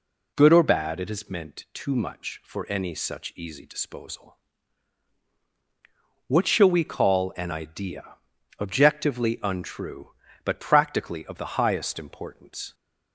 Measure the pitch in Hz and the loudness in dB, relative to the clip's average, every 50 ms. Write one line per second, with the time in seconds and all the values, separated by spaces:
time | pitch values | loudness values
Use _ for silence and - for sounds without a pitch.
0 | _ _ _ _ _ _ _ - 143 151 165 175 156 117 90 80 78 80 80 82 | _ _ _ _ _ _ _ 6 8 8 8 8 6 4 2 0 0 -4 -4 -4
1 | 92 92 107 101 - - 92 87 80 78 _ - - _ _ - - 143 135 127 | -4 -6 -6 -8 -8 -8 -8 -8 -8 -10 _ -18 -20 _ _ -8 -6 -2 -2 0
2 | 92 73 - _ - - - - _ - - 104 90 - 101 101 92 90 80 - | -2 -2 -6 _ -12 -12 -12 -12 _ -10 -8 -8 -6 -4 -4 -2 -2 -4 -6 -6
3 | - - 80 69 - - _ - 85 82 76 71 - _ - - - _ - 73 | -6 -8 -8 -8 -10 -14 _ -10 -10 -10 -10 -14 -16 _ -8 -8 -8 _ -10 -14
4 | 73 67 - - - - _ _ _ _ _ _ _ _ _ _ _ _ _ _ | -12 -14 -16 -16 -18 -20 _ _ _ _ _ _ _ _ _ _ _ _ _ _
5 | _ _ _ _ _ _ _ _ _ _ _ _ _ _ _ _ _ _ _ _ | _ _ _ _ _ _ _ _ _ _ _ _ _ _ _ _ _ _ _ _
6 | _ _ _ _ _ _ 123 165 - - - - 214 190 175 175 156 - - - | _ _ _ _ _ _ 2 2 2 2 4 6 6 6 6 2 -2 -2 0 2
7 | 120 98 95 92 92 92 - - 90 87 87 80 80 78 _ - 98 92 - - | 2 4 4 2 0 -2 -4 -6 -6 -4 -4 -6 -6 -8 _ -8 -8 -8 -8 -10
8 | - - - _ _ _ _ _ _ _ - - 104 98 - 127 143 147 - - | -14 -18 -20 _ _ _ _ _ _ _ -8 -8 -8 -4 2 4 4 4 4 4
9 | - 151 120 120 120 113 117 - - 101 95 90 90 - - - 95 80 71 71 | -2 -2 0 2 0 0 0 0 -2 -2 -2 -2 -4 -8 -8 -8 -8 -8 -8 -12
10 | 73 - _ _ _ - - _ _ - - _ - - 156 147 156 - - 107 | -14 -18 _ _ _ -20 -20 _ _ -4 -4 _ 2 4 4 4 4 4 -4 -6
11 | - - 87 80 - - 90 - 85 - - - 123 113 98 85 76 - - - | -4 -4 -8 -8 -8 -10 -10 -10 -10 -6 -2 0 0 0 0 -2 -4 -8 -8 -10
12 | 76 73 - - 90 - - _ - - - - - - _ _ _ _ _ _ | -12 -12 -12 -12 -12 -12 -12 _ -20 -18 -14 -14 -14 -14 _ _ _ _ _ _
13 | _ _ | _ _